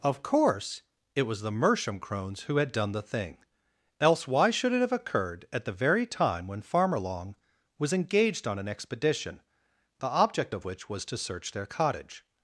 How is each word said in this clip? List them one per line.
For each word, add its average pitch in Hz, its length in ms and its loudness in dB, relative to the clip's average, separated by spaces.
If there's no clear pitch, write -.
Of 139 200 0
course 269 580 2
it 139 80 2
was 110 180 -2
the 107 100 -2
Mersham 117 480 2
crones 98 440 -6
who 147 140 -2
had 143 140 0
done 104 200 0
the 104 120 -4
thing, 98 340 -6
else 160 280 4
why 139 220 4
should 240 240 0
it 247 80 2
have 247 100 2
occurred 90 640 -2
at 127 120 -4
the 117 60 -4
very 143 360 0
time 92 400 0
when 101 160 -8
Farmer 180 360 2
Long 92 360 -6
was 147 160 0
engaged 202 540 2
on 101 100 -2
an 98 100 -6
expedition, 117 760 -2
the 131 80 -4
object 156 480 2
of 95 100 -6
which 92 240 -8
was 101 180 -6
to 120 120 -6
search - 340 -8
their 101 140 -6
cottage? - 580 -4